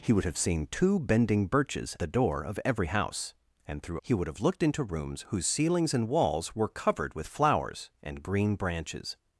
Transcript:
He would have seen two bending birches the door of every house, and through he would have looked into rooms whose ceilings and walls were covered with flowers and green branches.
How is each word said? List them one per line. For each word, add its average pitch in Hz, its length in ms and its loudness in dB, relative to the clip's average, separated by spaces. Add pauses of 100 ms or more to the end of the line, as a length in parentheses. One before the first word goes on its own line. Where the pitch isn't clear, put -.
He 123 100 4
would 95 120 4
have 87 120 -2
seen 80 340 0
two 196 280 2
bending 110 460 4
birches 131 520 -2
the 87 80 -2
door 78 380 0
of 95 200 -6
every 113 220 2
house, - 480 -2 (320)
and 73 160 -6
through 85 200 -6
he - 100 -2
would 90 160 2
have 73 140 -8
looked 170 200 0
into 151 220 0
rooms 73 460 -6
whose 90 160 -2
ceilings 160 480 2
and 113 160 0
walls 90 440 0
were 110 140 0
covered - 460 -2
with 78 120 -6
flowers 95 640 0 (120)
and 71 200 -8
green 101 320 2
branches. 85 600 -4 (240)